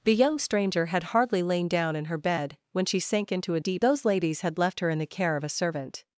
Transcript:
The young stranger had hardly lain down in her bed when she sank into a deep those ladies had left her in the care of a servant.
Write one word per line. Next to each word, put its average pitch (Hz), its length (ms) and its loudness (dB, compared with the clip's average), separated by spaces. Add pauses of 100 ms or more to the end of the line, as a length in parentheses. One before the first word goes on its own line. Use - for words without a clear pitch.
The 220 120 6
young 277 240 4
stranger 190 480 0
had 170 240 -2
hardly 226 320 2
lain 175 240 0
down 165 280 0
in 151 100 -4
her 165 120 -4
bed 156 400 -2 (140)
when 185 140 0
she 185 140 0
sank 208 320 -2
into 185 220 -2
a 165 60 0
deep 185 280 0
those 277 200 2
ladies 170 380 0
had 170 160 -2
left 180 220 0
her 170 100 0
in 156 80 0
the 156 80 -2
care 165 320 -2
of 143 60 -4
a 147 60 -6
servant. 156 560 -6 (140)